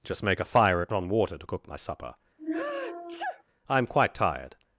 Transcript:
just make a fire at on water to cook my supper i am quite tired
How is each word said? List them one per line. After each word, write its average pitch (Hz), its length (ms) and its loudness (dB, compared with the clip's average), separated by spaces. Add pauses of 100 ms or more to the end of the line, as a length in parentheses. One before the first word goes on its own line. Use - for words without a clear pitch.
just - 200 -6
make 95 160 2
a 87 60 -2
fire 95 360 6
at 87 120 -2
on 92 160 -2
water 95 300 2
to - 80 -16
cook - 200 -8
my 73 100 -10
supper - 380 -8 (1500)
i 135 100 2
am 123 100 2
quite - 260 2
tired 69 420 -2 (240)